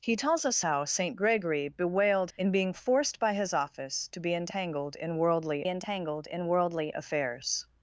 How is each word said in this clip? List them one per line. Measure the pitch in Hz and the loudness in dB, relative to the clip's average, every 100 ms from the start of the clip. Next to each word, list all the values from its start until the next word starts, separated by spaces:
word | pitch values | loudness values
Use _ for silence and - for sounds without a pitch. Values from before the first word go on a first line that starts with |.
He | - | 0
tells | 226 277 330 | 0 2 2
us | - 156 | 2 2
how | 170 143 | 2 0
Saint | 143 - 180 135 | 0 -2 -2 0
Gregory | 208 226 170 147 143 | 2 2 2 0 -2
bewailed | - 175 185 202 196 180 - | -2 0 4 4 4 0 0
in | 190 | 2
being | 196 185 | 2 0
forced | 180 - 254 294 - | -2 2 4 2 0
by | 220 | 0
his | 202 190 | 2 0
office | 160 143 - 135 - - | 0 -2 -6 -6 -6 -8
to | - | -4
be | 175 | -2
entangled | 170 170 196 180 147 143 139 | -2 -2 -4 -4 -4 -4 -6
in | 160 160 | -4 2
worldly | 170 165 156 147 185 | 4 2 0 -2 -2
entangled | 185 196 196 160 151 151 | -4 -4 -4 -4 -6 -6
in | 175 170 | -4 2
worldly | 175 175 165 151 | 2 2 0 -4
affairs. | - - 151 131 123 - - - _ | -6 -2 -2 -2 -4 -4 -4 -6 _